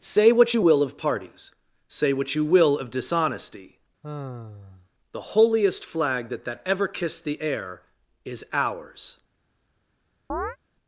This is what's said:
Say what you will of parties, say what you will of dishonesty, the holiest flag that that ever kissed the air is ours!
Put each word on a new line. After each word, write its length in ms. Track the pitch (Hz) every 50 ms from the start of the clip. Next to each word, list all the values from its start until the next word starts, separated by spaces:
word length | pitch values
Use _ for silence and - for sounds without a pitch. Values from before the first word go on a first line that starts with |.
| -
Say 280 | - - 208 208 226
what 240 | 240 233 240 233
you 80 | - 233
will 240 | 190 165 151 139 143
of 120 | 127 -
parties, 560 | - - 151 127 101 95 90 - - - - _ _ _ _ _ _ _
say 260 | _ - - 151 143 139
what 220 | 131 135 135 -
you 100 | 156 151
will 320 | 151 175 180 165 147 143
of 140 | 143 135 120
dishonesty, 880 | 120 131 - - 170 170 160 151 120 98 - - - 101 95 - _ _ _ _ _ _ - 151 151 147 139 131 123 120 113 107 104 101 98 98 95 - _ _ _ _ _ _
the 260 | - 113 - - - 214
holiest 480 | 226 233 226 220 208 185 170 - -
flag 420 | - - 165 151 139 127 123 120 113
that 140 | 123 113 -
that 140 | - 117 - -
ever 220 | 185 196 180 196 190
kissed 360 | - - 175 160 - - -
the 160 | 151 147 -
air 420 | 156 156 139 110 98 92 90 - _ _ _ _ _ _ _ _ _
is 200 | 123 123 113 - _
ours! 680 | - 143 135 120 101 85 76 - - - - - - _ _ _ _ _ _ _ _ _ _ _ _ _ _ _ _ _ _ _ _ _ _ _ 294 330 381 480 554 _ _ _ _ _ _